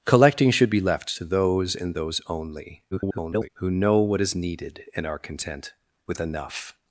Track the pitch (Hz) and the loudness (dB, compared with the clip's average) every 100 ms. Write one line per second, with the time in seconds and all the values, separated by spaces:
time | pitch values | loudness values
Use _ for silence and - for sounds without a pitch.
0 | - 123 143 - 131 - 117 104 92 80 | 6 8 8 6 2 6 4 4 2 -2
1 | - - 80 95 92 95 92 - 90 82 | -4 -10 -2 2 2 2 0 -4 -4 -4
2 | 80 80 - 82 78 76 - 80 _ 95 | -4 -6 -6 -8 -8 -12 -14 -20 _ -6
3 | 98 85 82 104 - - 95 92 101 107 | -4 -6 -4 -4 -4 -6 -2 2 4 4
4 | 104 98 98 90 87 82 73 - - - | 4 0 -2 -2 -4 -6 -10 -14 -12 -8
5 | 78 76 - 76 - 69 - _ _ _ | -6 -8 -10 -10 -10 -10 -14 _ _ _
6 | - 85 82 78 69 - - _ _ | -10 -6 -4 -6 -8 -12 -14 _ _